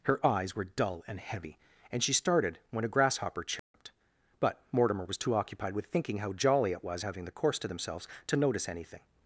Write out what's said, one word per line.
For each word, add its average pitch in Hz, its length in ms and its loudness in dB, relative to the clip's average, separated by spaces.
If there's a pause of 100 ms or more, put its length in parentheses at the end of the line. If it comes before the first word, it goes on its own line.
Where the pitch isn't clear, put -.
Her - 220 2
eyes 95 300 2
were 104 80 -2
dull 92 420 -2
and 101 140 -10
heavy, 80 400 -10 (320)
and 120 120 0
she 135 100 2
started 131 440 2 (140)
when 110 120 0
a 117 60 0
grasshopper 117 540 2
chirruped. - 480 -10 (480)
But - 200 2 (120)
Mortimer 104 340 4
was 95 120 -6
too 120 180 0
occupied 101 380 -2
with 101 120 -2
thinking 139 320 -2
how 101 160 -4
jolly 131 380 4
it 87 120 -4
was 90 200 -4
having 92 240 -6
the 92 80 -10
course - 260 0
to 107 100 -4
themselves 87 400 -8 (200)
to 147 100 0
notice 135 320 2
anything. 85 320 -10 (240)